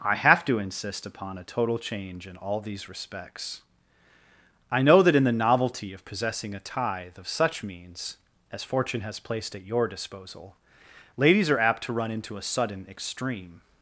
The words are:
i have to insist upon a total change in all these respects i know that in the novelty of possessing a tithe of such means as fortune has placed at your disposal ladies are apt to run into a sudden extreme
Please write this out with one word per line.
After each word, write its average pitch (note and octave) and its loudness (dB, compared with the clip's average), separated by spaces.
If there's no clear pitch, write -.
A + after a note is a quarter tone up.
i G2+ 2
have D#3 8
to B2 2
insist G2 -6
upon F#2+ -10
a F2+ -12
total A#2 0
change F#2+ -8
in F#2 -14
all G2+ -4
these G2+ -10
respects - -12
i B2+ 2
know E3 10
that F3 6
in C3+ 8
the B2 4
novelty A#2 2
of F#2+ -16
possessing G#2+ -6
a G2 -8
tithe F#2+ -6
of F#2 -14
such - 0
means F2+ -12
as A2 -10
fortune B2+ -2
has G#2 -8
placed A2+ -6
at F#2+ -14
your A2+ 2
disposal F#2+ -12
ladies E3 6
are C3 4
apt A2+ 2
to - -6
run A2+ -2
into G#2+ -8
a F#2+ -10
sudden G2+ -4
extreme F#2+ -8